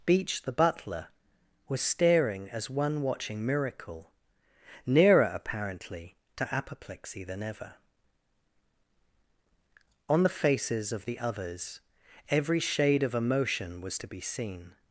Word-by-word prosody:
Beach, 185 +1 +2
the 130 - -6
butler, 165 +6 0 0.6
was 135 -2 -3
staring 160 - +3
as 110 +1 -6
one 145 +2 -1
watching 110 -5 -4
miracle, 130 - -4 0.7
nearer 165 +10 +7
apparently 95 -3 -8 0.2
to - - -4
apoplexy 95 - -8
than 95 +2 -9
ever. 110 0 -9 2.3
On 160 +5 +5
the 185 - +6
faces 135 - 0
of 105 -3 -6
the 120 0 -6
others 95 -7 -6 0.5
every 155 +3 +2
shade 145 -3 +3
of 130 -3 0
emotion 120 -8 -1
was 95 0 -5
to - - -10
be 95 - -13
seen. 95 -6 -7
120 Hz, 115 wpm, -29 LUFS, 95-145 Hz, 2.3 s, nearer